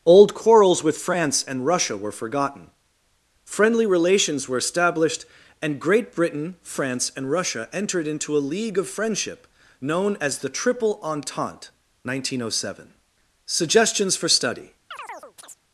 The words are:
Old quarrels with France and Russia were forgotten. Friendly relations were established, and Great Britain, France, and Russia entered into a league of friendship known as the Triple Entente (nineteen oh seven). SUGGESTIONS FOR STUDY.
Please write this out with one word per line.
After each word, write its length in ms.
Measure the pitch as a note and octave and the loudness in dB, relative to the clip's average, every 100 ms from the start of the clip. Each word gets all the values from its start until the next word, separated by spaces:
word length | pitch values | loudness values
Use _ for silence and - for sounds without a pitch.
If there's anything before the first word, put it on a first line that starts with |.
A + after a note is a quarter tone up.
Old 280 | - F#3 G#3 | 10 10 10
quarrels 500 | - G#3+ A3+ G3 E3 | 6 6 8 8 4
with 140 | D#3 D3 | 0 -2
France 480 | - F3+ D3+ C3+ | -4 -2 0 -2
and 220 | - C3 C3 | -4 -4 -2
Russia 300 | F3 - G#2+ | 0 -2 -4
were 160 | G#2 | -8
forgotten. 560 | - A2+ C#3 C#3 F#2 D#2+ _ _ _ _ _ _ _ | -8 -6 -2 -4 -6 -20 _ _ _ _ _ _ _
Friendly 420 | - - A3 A#3 A3+ | -12 2 2 4 2
relations 600 | F3+ F3 G3 - D3 B2+ | 2 4 2 2 -4 -4
were 80 | B2+ | -4
established, 720 | - F3 F3 D#3+ D#3+ - - - - _ | -2 0 0 2 0 0 -12 -20 -20 _
and 180 | D#3 C#3 | -6 -4
Great 360 | D3 G#3 - - | 0 0 0 -2
Britain, 400 | E3 D3 D#3+ F3+ | -2 -2 -8 -12
France, 500 | - - C#3 B2 - - | -12 -6 -4 -4 -6 -6
and 120 | C3+ | -4
Russia 380 | E3 F3 A#2 A2+ | -4 -4 -8 -8
entered 340 | E3+ G3+ F3+ D3+ | -8 -4 -4 -4
into 280 | D3+ - D3 | -6 -2 -2
a 120 | C#3 | -2
league 300 | F3+ A3+ F#3+ | -6 -4 -4
of 100 | F3+ | -4
friendship 580 | - A3 G3 G2+ E2+ _ _ _ _ | -4 -4 -4 -6 -12 _ _ _ _
known 340 | C3 E3+ G3+ G3+ | -4 -2 -2 -2
as 200 | D3 - | -4 -4
the 100 | C3+ | -8
Triple 500 | - B3 B3 A3 G#3 | -2 -2 0 -2 -2
Entente 720 | D#3 D3+ - - A#2+ D#2 - _ _ _ | -6 -6 -6 -6 -8 -8 -20 _ _ _
(nineteen 400 | B2 C3 C3 C3 | -8 -6 -6 -6
oh 60 | A#2 | -4
seven). 440 | - G#2 F2+ D2+ _ _ _ _ _ - | -6 -6 -12 -20 _ _ _ _ _ -8
SUGGESTIONS 680 | - E3 A3 G#3+ - F#3+ - | -4 2 4 4 2 -2 -2
FOR 140 | E3 | 0
STUDY. 460 | - B2+ G#2+ - _ _ D5 B4 F4+ B3+ - - - _ | 0 0 -6 -14 _ _ -16 -16 -18 -20 -20 -20 -20 _